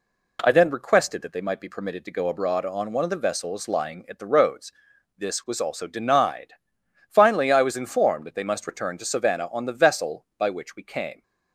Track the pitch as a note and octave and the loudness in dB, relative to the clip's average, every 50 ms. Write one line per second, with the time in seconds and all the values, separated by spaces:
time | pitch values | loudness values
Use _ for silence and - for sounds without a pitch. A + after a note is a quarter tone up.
0 | _ _ _ _ _ _ _ - - B2 B2+ D#3+ F3 D#3 C#3 B2 - - - F#3+ | _ _ _ _ _ _ _ 2 2 6 6 6 6 6 2 -8 0 4 4 4
1 | - - - F2+ - E2 - F#2 F#2+ F#2+ F#2+ - - F#2 - - G2 G2 F2 F2+ | 4 2 -8 -10 -10 -8 -8 -6 -4 -4 -6 -6 -8 -14 -12 -8 -8 -8 -8 -8
2 | _ - F2 G2 F2+ F2 E2+ F#2+ G2 F2+ F2+ F#2 - F#2+ F#2+ G2+ G#2 G#2+ G#2+ B2+ | _ -8 -6 -2 -2 -2 -2 -2 -2 0 0 -2 -2 -4 -4 -6 -6 -4 -2 -4
3 | D#3+ F3 G3 E3+ A#2 F#2+ - - - F2 F#2 G#2 - - G2+ E2 D2+ D#2 D#2+ F2+ | -2 -2 -4 -2 -2 -2 -2 -2 -6 -6 -8 -8 -6 -2 -2 -2 -2 -4 -10 -14
4 | - - F#2+ _ G#2 G2+ C3 D3+ A#2+ D#2 C#2 - - - _ _ _ _ _ _ | -16 -16 -16 _ -4 0 4 4 4 2 0 -8 -20 -20 _ _ _ _ _ _
5 | _ _ _ _ G2 F#2+ - - _ - A#2 - F#2 D#2 - - F#2 E2 - A2+ | _ _ _ _ -8 -6 -6 -6 _ -8 -6 -4 -4 -6 -6 -8 -12 -10 -8 -6
6 | A2+ B2 C#3 C#3+ A#2+ F2+ C2+ B1 C#2 _ - _ _ _ _ _ _ _ _ _ | 0 2 4 4 2 2 -2 -10 -18 _ -20 _ _ _ _ _ _ _ _ _
7 | _ _ - G#3 G#3 A3+ A3 E3+ C3+ C3+ C#3 C3+ C3 C3 A#2 B2+ B2+ - - B3 | _ _ 6 6 6 6 6 2 2 4 4 4 4 2 0 -4 -8 -4 0 2
8 | G#3 A#2+ E2 D2+ D2+ E2+ _ G2+ G2 G2+ G#2 G#2 - - - - A2 F#2 F2 F2 | 2 2 2 0 -8 -8 _ -6 -2 -2 -4 -4 -4 -10 -8 -6 -8 -6 -6 -8
9 | A2 - - B2 A2+ A2 F2+ E2+ E2+ E2+ - A#2 A#2+ B2+ A#2 B2 E3 D3+ C#3+ - | -8 -4 -4 0 0 0 0 0 -4 -6 -6 -6 -6 -6 2 4 4 4 6 2
10 | F#2 D#2 D#2 - _ _ _ _ G#2 G#2 F#2 F2 D#2 - - - F#2+ - - C3 | -6 -6 -6 -10 _ _ _ _ -2 -2 -2 -6 -12 -12 -16 -20 -20 -10 -8 -8
11 | F#2 D2 - _ _ _ _ _ _ _ | -8 -8 -10 _ _ _ _ _ _ _